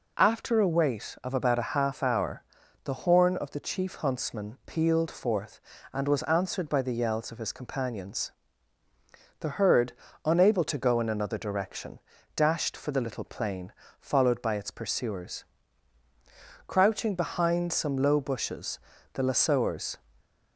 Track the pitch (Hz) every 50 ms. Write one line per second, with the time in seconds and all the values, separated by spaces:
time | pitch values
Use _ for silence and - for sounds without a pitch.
0 | _ _ _ - - 214 233 - - - 240 220 208 180 160 170 160 139 117 101
1 | - - - - - 127 127 127 113 127 120 120 113 - - 143 139 139 131 -
2 | 143 127 120 107 90 69 - - _ _ _ _ _ _ _ _ _ - 131 -
3 | - 175 175 180 180 180 185 - - - - 147 - - - - 185 185 - -
4 | - 143 127 131 - - - 110 104 104 117 _ _ - - 160 160 165 160 165
5 | 165 160 - - - 127 110 98 104 - - - _ - - - - - - 135
6 | 139 143 147 135 - - 160 170 185 180 - - 165 147 151 139 123 127 120 117
7 | 120 113 110 113 - - 117 113 113 - - - 127 - - 139 131 127 120 104
8 | 92 98 - - - - _ _ _ _ _ _ _ _ _ _ _ _ _ _
9 | _ _ - _ - _ _ _ - 151 - - 202 190 156 123 120 127 - _
10 | - - - - _ 151 170 170 185 208 214 190 160 - - 127 - 123 120 117
11 | 117 113 110 104 104 104 113 98 - 107 101 101 98 - - - - - - -
12 | _ _ - - _ _ _ - 151 151 165 160 - - - - - - 135 135
13 | 120 113 - - 104 _ - - 120 104 95 92 90 92 - _ - - - _
14 | _ - - 135 131 123 120 - - 113 107 104 101 - _ - 117 - - -
15 | 131 113 101 92 90 - - - - _ _ _ _ _ _ _ _ _ _ _
16 | _ _ _ _ _ - - - - - - - - - - 190 185 214 214 -
17 | - 220 190 170 160 - - - 170 170 170 175 175 175 - - - 147 139 131
18 | 135 143 147 147 139 143 135 - - - - - - - - - - - - -
19 | _ _ _ - 131 127 123 - - - 147 135 117 98 85 - - - - -
20 | _ _ _ _ _ _ _ _ _ _ _